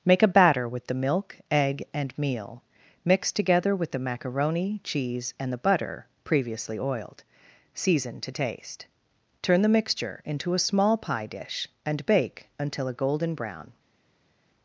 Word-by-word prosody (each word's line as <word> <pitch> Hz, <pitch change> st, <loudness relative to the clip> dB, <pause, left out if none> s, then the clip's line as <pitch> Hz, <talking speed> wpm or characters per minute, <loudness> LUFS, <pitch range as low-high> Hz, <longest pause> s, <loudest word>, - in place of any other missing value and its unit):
Make 185 Hz, +2 st, +6 dB
a -, -, +10 dB
batter 175 Hz, -10 st, +7 dB
with 125 Hz, +1 st, -8 dB
the 125 Hz, -, -2 dB
milk, 145 Hz, +10 st, -1 dB
egg, 140 Hz, -2 st, +2 dB
and 140 Hz, -3 st, -4 dB
meal, 120 Hz, -4 st, -4 dB, 0.4 s
mix 185 Hz, +2 st, +4 dB
together 200 Hz, 0 st, +3 dB
with 170 Hz, -4 st, -3 dB
the 135 Hz, -, -3 dB
macaroni, 145 Hz, +10 st, -2 dB
cheese, 125 Hz, -3 st, -3 dB
and 130 Hz, -2 st, -3 dB
the 125 Hz, -, -5 dB
butter, 195 Hz, +4 st, 0 dB, 0.2 s
previously 115 Hz, -7 st, -1 dB
oiled, 130 Hz, -5 st, -5 dB, 0.5 s
season 140 Hz, -10 st, 0 dB
to -, -, -6 dB
taste; -, -, -6 dB, 0.6 s
turn 180 Hz, 0 st, +5 dB
the 215 Hz, +1 st, +5 dB
mixture 220 Hz, 0 st, -1 dB
into 150 Hz, +4 st, -2 dB
a 180 Hz, 0 st, +3 dB
small 205 Hz, +2 st, +4 dB
pie 110 Hz, -, -4 dB
dish, -, -, -6 dB, 0.2 s
and 150 Hz, 0 st, -2 dB
bake 210 Hz, -3 st, +2 dB
until 145 Hz, -2 st, -3 dB
a 125 Hz, -, -4 dB
golden 150 Hz, +6 st, -1 dB
brown. 115 Hz, -9 st, -9 dB
145 Hz, 150 wpm, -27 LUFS, 125-180 Hz, 0.6 s, a